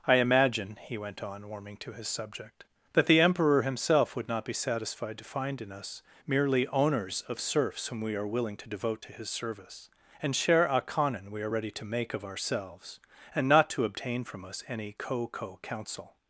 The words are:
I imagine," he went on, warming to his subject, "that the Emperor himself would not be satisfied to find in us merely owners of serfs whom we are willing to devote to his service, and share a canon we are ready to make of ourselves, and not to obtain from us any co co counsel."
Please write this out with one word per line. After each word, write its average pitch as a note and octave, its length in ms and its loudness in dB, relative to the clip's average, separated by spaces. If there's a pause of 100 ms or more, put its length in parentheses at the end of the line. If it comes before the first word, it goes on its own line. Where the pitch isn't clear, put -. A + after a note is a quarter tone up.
I C3 100 8
imagine," B2 640 4
he A#2 160 -8
went G#2 240 -8
on, G2+ 260 -8
warming G#2 300 -10
to - 160 -12
his A2 140 -10
subject, - 580 -10 (280)
"that D3+ 120 6
the D#3+ 160 8
Emperor D#3+ 400 6
himself C3+ 540 2
would A#2+ 120 -4
not A2+ 180 -2
be A#2+ 80 -6
satisfied A2 680 -4
to A2 60 -16
find C3+ 360 -6
in G2+ 120 -10
us - 300 -12 (240)
merely C3+ 420 4
owners C3+ 600 0
of A#2+ 120 -6
serfs - 480 0
whom A#2 120 -6
we A2 160 -2
are G2+ 100 -2
willing G#2+ 320 -2
to - 120 -18
devote A2 340 -4
to - 100 -18
his A2 180 -10
service, - 600 -8 (320)
and C#3+ 140 -2
share E3+ 300 4
a C3+ 160 2
canon G#2+ 500 -2
we G#2+ 100 -6
are G#2+ 80 -4
ready A2 240 -2
to - 140 -10
make A2+ 280 -4
of G2+ 120 -6
ourselves, F#2+ 760 -6 (340)
and C3+ 140 0
not D3+ 220 6
to B2+ 140 0
obtain A#2+ 400 -4
from F#2+ 200 -12
us F#2 240 -12
any G#2+ 260 -8
co A#2+ 340 -4
co F#2+ 340 -10
counsel." - 540 -10 (140)